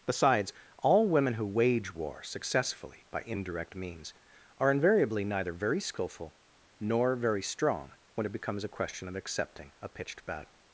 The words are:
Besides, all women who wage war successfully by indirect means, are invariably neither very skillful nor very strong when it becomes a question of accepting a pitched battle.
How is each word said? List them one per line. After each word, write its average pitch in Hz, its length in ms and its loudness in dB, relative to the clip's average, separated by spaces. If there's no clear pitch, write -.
Besides, 127 440 2
all 196 280 6
women 139 280 4
who 107 100 -2
wage 110 480 2
war 78 300 -6
successfully - 880 -4
by 85 100 -4
indirect 90 540 -6
means, 85 400 -10
are 135 140 4
invariably 139 520 4
neither 95 300 -2
very 104 260 0
skillful - 560 -6
nor 120 360 2
very 110 260 0
strong 92 540 -2
when 110 120 -2
it 101 60 -4
becomes 104 320 -4
a 104 100 -8
question 92 340 -6
of 92 80 -8
accepting - 680 -6
a 104 80 -12
pitched - 340 -12
battle. 78 280 -10